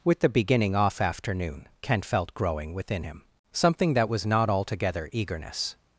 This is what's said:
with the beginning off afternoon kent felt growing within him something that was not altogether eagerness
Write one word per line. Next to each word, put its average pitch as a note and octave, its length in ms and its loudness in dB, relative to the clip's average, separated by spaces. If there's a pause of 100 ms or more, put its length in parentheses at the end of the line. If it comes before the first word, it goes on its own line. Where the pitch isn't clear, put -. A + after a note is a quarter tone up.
with E3+ 180 2
the D#3 80 4
beginning A2 460 2
off G2+ 240 2
afternoon F2+ 680 -4 (160)
kent A2 220 0
felt F#2 280 -2
growing D#2+ 400 -4
within F#2 300 -6
him D#2 240 -10 (300)
something E3+ 400 2
that A2+ 160 4
was G#2 160 -2
not A2 240 2
altogether G2 640 -2
eagerness F2+ 640 -6 (220)